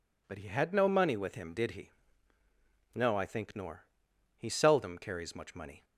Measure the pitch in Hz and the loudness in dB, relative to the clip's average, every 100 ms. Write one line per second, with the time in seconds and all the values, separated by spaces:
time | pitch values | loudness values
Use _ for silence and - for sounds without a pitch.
0 | _ _ _ 98 98 110 160 196 196 190 | _ _ _ -12 -6 -2 0 4 4 4
1 | 175 107 92 - 82 85 117 - - _ | 4 2 -2 -6 -8 -2 -2 -4 -16 _
2 | _ _ _ _ _ _ _ _ _ 107 | _ _ _ _ _ _ _ _ _ 2
3 | 120 101 95 - 101 107 90 82 _ _ | 2 2 0 -4 -6 -8 -10 -10 _ _
4 | _ _ _ _ 117 - 156 143 104 87 | _ _ _ _ -6 4 6 6 2 -10
5 | - 87 85 85 80 87 76 - _ | -8 -8 -8 -12 -14 -12 -14 -14 _